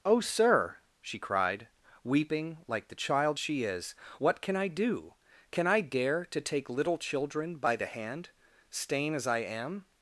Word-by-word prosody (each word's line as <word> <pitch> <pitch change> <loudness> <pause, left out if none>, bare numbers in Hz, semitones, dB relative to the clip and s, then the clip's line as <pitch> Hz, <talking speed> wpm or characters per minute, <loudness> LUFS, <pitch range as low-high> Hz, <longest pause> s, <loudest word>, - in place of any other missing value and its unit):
'Oh, 220 +5 +7
sir,' 230 +1 +5 0.2
she - - -8
cried, 95 +3 0 0.4
weeping 155 +5 +1
like - - -3
the - - -15
child 150 0 +2
she 145 -4 -1
is, 90 -4 -4 0.3
'what - - +3
can 195 -1 -1
I 195 +1 +1
do? 200 +7 -2 0.4
Can 175 0 0
I 210 +4 +6
dare 135 0 0
to 160 -3 -3
take 145 -2 -3
little 150 +7 +1
children 150 +4 -3
by 120 -5 +2
the - - -3
hand, 120 +9 -8 0.4
stain 145 +2 -1
as 130 -3 -3
I 120 -1 +2
am? 150 - -6
150 Hz, 170 wpm, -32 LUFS, 125-175 Hz, 0.4 s, Oh